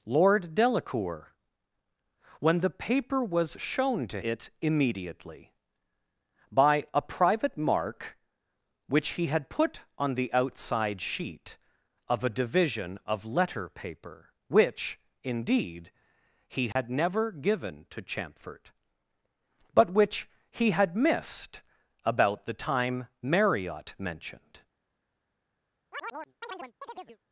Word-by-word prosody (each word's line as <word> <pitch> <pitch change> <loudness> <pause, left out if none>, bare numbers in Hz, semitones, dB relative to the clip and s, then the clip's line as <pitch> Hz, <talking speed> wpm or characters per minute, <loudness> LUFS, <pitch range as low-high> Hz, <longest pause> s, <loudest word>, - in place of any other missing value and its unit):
Lord 175 - +4
Delacour, 125 - 0 1.1
when 165 +3 +4
the 185 - +2
paper 265 +1 0
was 170 -7 -1
shown 260 -3 -1
to - - -6
it 115 0 -5
immediately 125 - -2 1.0
by 150 +2 +5
a 145 - +4
private 215 - +2
mark 150 - -1 0.7
which 150 +2 +2
he 170 -1 -1
had 150 -2 -1
put 315 +1 0 0.2
on 140 -1 0
the 125 -1 -2
outside 115 -5 0
sheet - - -6 0.5
of 120 0 0
a 125 - +2
division 120 - 0
of 110 0 -3
letter 110 - -1
paper, - - -14 0.2
which, - - +3 0.2
indeed, 115 -9 -2 0.6
he 125 -2 -1
had 120 +2 -2
never 185 - +1
given 155 - -3
to - - -11
Champfort, - - -9 1.0
but 115 +6 +7
which 205 +2 +3 0.2
he 230 -2 +2
had 200 -3 +3
missed 305 +9 0 0.4
about - - +3
the - - -6
time 125 -3 -1 0.2
Marriott 180 +11 +1
mentioned. - - -10
145 Hz, 100 wpm, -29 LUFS, 120-190 Hz, 1.1 s, but